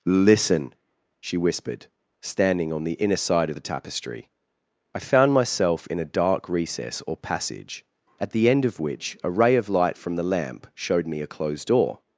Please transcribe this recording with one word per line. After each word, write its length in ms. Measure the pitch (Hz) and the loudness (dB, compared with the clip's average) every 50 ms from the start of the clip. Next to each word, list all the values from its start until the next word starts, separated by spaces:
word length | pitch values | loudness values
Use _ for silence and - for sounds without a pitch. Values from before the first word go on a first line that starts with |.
| _ | _
"Listen!" 680 | 87 92 95 95 104 107 101 - - 92 78 69 62 _ _ _ _ _ _ _ _ _ _ | 4 4 6 8 8 6 6 6 0 0 0 0 -6 _ _ _ _ _ _ _ _ _ _
she 180 | - - - | -10 -4 -2
whispered. 500 | 87 85 87 82 - _ - - - - _ _ _ _ _ _ _ | 0 0 0 -2 -2 _ -10 -10 -10 -14 _ _ _ _ _ _ _
Standing 500 | - - - - 98 95 92 87 82 80 | -14 -8 -2 0 2 2 2 0 -2 -2
on 120 | 80 78 78 | -2 -4 -4
the 100 | 82 82 | -4 -2
inner 220 | - 104 101 98 | -2 0 0 0
side 340 | 87 - - 87 85 80 78 | -2 0 0 0 0 0 0
of 80 | 73 | -4
the 60 | 73 | -8
tapestry, 680 | - - 80 65 - - - - - 64 58 57 - _ _ _ _ _ _ _ _ _ _ _ _ _ _ | -8 -8 -8 -8 -8 -10 -12 -10 -10 -10 -12 -12 -16 _ _ _ _ _ _ _ _ _ _ _ _ _ _
I 60 | - | -12
found 340 | - - - 131 135 143 139 | -2 2 4 6 6 6 4
myself 540 | 135 120 - - - 98 87 85 80 - | 2 2 0 0 0 0 0 0 -2 -4
in 120 | - - 87 | -6 -4 -4
a 60 | 80 | -4
dark 440 | 76 - 92 87 92 95 - - - | -4 -2 0 2 2 0 -2 -2 -4
recess 520 | 87 87 85 - - - 60 58 - - - | -2 -2 -2 -4 -6 -8 -8 -8 -10 -10 -8
or 80 | - 80 | -8 -8
passage, 720 | _ - - 85 87 - - 55 50 50 50 - - _ _ _ _ _ _ _ _ | _ -6 -6 -6 -4 -4 -8 -8 -12 -12 -16 -16 -18 _ _ _ _ _ _ _ _
at 120 | 101 98 | -8 -4
the 180 | - 113 110 117 | 0 2 4 4
end 160 | 131 139 131 | 4 4 2
of 140 | 120 98 - | 0 -2 -2
which 380 | 78 73 65 58 - - - - - | -6 -6 -6 -6 -10 -12 -10 -6 -6
a 80 | 87 | -4
ray 240 | 90 101 113 120 131 | 2 4 4 4 4
of 140 | 123 104 101 | 2 2 0
light 280 | 98 90 90 87 - | 0 2 2 2 -2
from 180 | - - 90 87 | -6 -8 -6 -4
the 80 | 85 85 | -2 0
lamp 440 | 90 95 87 76 65 60 - - - _ | 0 0 -2 -2 -6 -10 -14 -18 -20 _
showed 340 | - - - 92 87 80 | -12 -4 0 0 0 0
me 140 | 82 78 76 | -2 -4 -6
a 60 | 76 | -6
closed 400 | - - - 78 76 76 73 - | -8 -8 -6 -4 -4 -4 -6 0
door. 320 | - 117 127 90 60 52 - _ _ _ | 2 2 2 2 0 -2 -10 _ _ _